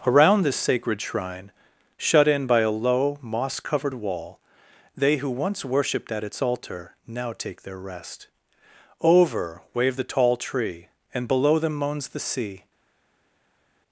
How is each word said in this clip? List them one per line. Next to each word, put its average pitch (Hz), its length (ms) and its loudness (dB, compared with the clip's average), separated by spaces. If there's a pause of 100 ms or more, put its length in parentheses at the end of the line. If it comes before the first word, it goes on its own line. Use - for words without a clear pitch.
Around 156 380 6
this 147 140 0
sacred 117 440 -2
shrine, 92 520 -8 (440)
shut 147 320 4
in 143 200 0
by 120 140 4
a 110 100 2
low, 127 500 0
moss 123 380 -4
covered 143 340 -4
wall, 92 480 -6 (560)
they 139 220 2
who 135 100 -4
once 143 340 -4
worshipped 135 480 -2
at 107 140 -4
its - 160 -10
altar 104 520 -4 (140)
now 117 280 -6
take - 300 -10
their 95 140 -10
rest. 92 500 -12 (720)
Over 127 600 4 (100)
wave 127 240 0
the 131 80 -4
tall 123 340 2
tree, 98 520 -6 (260)
and 123 120 -4
below 139 320 2
them 156 160 -2
moans 147 340 -6
the 151 100 -10
sea. 101 460 -6 (1300)